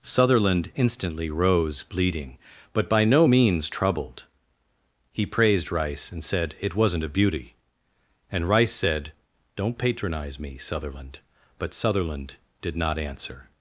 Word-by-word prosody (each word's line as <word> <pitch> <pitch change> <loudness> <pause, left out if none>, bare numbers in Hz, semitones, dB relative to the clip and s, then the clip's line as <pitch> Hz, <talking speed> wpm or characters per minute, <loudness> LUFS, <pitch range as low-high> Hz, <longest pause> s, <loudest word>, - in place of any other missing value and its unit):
Sutherland 105 -9 +3
instantly 85 - -1
rose 80 -3 +1
bleeding, 80 -8 -3 0.4
but - - 0
by 110 0 +5
no 145 +9 +7
means 110 - +4
troubled. 95 -2 -3 0.9
He 105 - -2
praised 105 -5 +2
Rice 75 -3 -3
and 85 -1 -8
said 85 -2 -1
it 100 0 -4
wasn't 100 -7 +2
a 80 - -4
beauty. 95 -7 0 0.8
And 85 - -2
Rice 110 +3 +5
said, 80 -8 +1 0.4
"Don't 110 +4 -3
patronize 80 - -3
me, 70 -3 -11
Sutherland," 70 -2 -8 0.4
but - - -6
Sutherland 85 -11 -1 0.2
did 85 - -6
not 80 -1 -1
answer. 75 -3 -7
85 Hz, 130 wpm, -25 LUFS, 75-105 Hz, 0.9 s, no